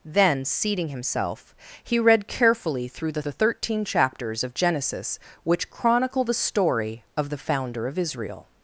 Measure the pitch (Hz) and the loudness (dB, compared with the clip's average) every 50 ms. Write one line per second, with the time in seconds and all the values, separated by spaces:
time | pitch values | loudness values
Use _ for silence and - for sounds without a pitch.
0 | _ 156 151 202 196 175 143 135 135 - - - - 214 208 180 170 151 143 127 | _ 0 4 4 6 6 4 2 -2 -4 -4 -2 -2 -2 0 -2 -2 -4 -4 -6
1 | 123 - - 120 101 87 95 - - _ _ _ - - - - _ - 240 233 | -6 -4 -2 0 0 -2 -2 -6 -12 _ _ _ -20 -20 -20 -20 _ -2 0 4
2 | 220 226 226 220 202 - - - 247 226 226 - - 165 139 127 123 127 - - | 6 6 6 6 2 -6 0 4 4 4 4 2 -2 -4 -2 -2 -4 -6 -6 -4
3 | 165 160 151 156 - 147 - - 220 226 - _ - - 220 214 214 - - 180 | -4 -2 -2 -2 -4 -4 0 2 0 0 0 _ -4 -4 -2 -2 -2 0 2 2
4 | 139 131 - - 123 113 110 113 123 127 - - 180 175 170 143 131 - - 95 | 2 2 0 -6 -6 -6 -4 -4 -6 -6 -2 0 0 2 2 0 -2 -4 -6 -6
5 | 107 - - - - - - _ _ 160 175 170 - _ - - - 233 233 240 | -8 -8 -10 -12 -14 -20 -20 _ _ 0 0 0 -2 _ -10 -2 0 2 2 2
6 | 254 254 - 269 247 220 233 - - - _ 208 190 160 131 117 110 110 113 117 | 0 0 0 -2 0 0 -2 -2 -4 -2 _ 2 2 2 2 2 0 -2 -6 -10
7 | _ _ _ - 143 143 147 139 - - 147 135 131 123 120 120 110 131 147 185 | _ _ _ -4 -4 -4 -6 -6 -2 -2 -2 -2 -2 -4 -4 -4 -4 -4 -2 -2
8 | 175 156 - 123 110 - 101 90 - _ _ _ | -4 -4 -4 -6 -8 -8 -8 -12 -16 _ _ _